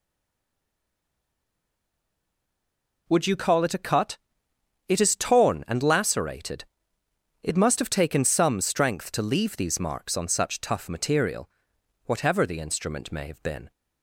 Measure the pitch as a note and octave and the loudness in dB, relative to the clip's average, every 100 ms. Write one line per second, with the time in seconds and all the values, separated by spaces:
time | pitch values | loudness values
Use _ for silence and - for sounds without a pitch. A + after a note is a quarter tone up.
0 | _ _ _ _ _ _ _ _ _ _ | _ _ _ _ _ _ _ _ _ _
1 | _ _ _ _ _ _ _ _ _ _ | _ _ _ _ _ _ _ _ _ _
2 | _ _ _ _ _ _ _ _ _ _ | _ _ _ _ _ _ _ _ _ _
3 | _ E3 F#3 F#3+ - E3 E3+ F#3 - D3+ | _ 2 2 0 2 2 2 -4 0 0
4 | G3+ - _ _ _ _ _ _ - F#3 | 0 -10 _ _ _ _ _ _ -2 2
5 | G#3 - - B3 F#3 D#2+ - B2 D3 E3 | 2 0 4 6 6 2 -2 0 4 2
6 | G#3 - D#2 C2 - C#2 - _ _ _ | 2 -2 -4 -6 -10 -10 -12 _ _ _
7 | _ _ _ _ - E3+ A3+ - B3+ - | _ _ _ _ -2 2 2 2 -2 0
8 | E3 D3 B2+ - E3 G#2 - - C3+ F2+ | 2 2 2 2 2 2 -2 0 0 0
9 | - - G#2+ D3 A3 - F2 - E2 C#2 | -6 -4 -2 0 -2 -4 -4 -2 -4 -6
10 | - F#2 F2 - F2 - - G#2+ - E2+ | -6 -4 -2 -2 -2 -4 -4 -6 -4 -6
11 | - D3 G2+ A#1+ C2 _ _ _ _ _ | -2 0 0 -4 -14 _ _ _ _ _
12 | - A#2 D3 F#3+ C3 D#2+ D#2 - F2 D2 | -6 0 0 2 0 -2 -6 -6 -4 -8
13 | - D#2+ D2 D#2 E2 C#2+ - _ _ _ | -8 -8 -8 -8 -8 -8 -14 _ _ _